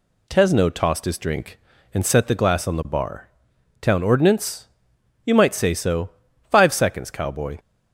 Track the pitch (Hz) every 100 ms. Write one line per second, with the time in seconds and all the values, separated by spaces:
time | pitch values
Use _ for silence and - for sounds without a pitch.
0 | _ _ _ - 190 135 90 - 85 82
1 | 92 82 85 73 - - _ _ _ 98
2 | - 123 - 110 101 87 - 82 69 73
3 | 60 - - _ _ _ _ _ - 92
4 | 92 127 170 214 - - _ _ _ _
5 | _ _ - 226 180 - 92 85 95 85
6 | 87 _ _ _ _ 220 180 - 107 -
7 | 62 - 71 71 71 73 _ _ _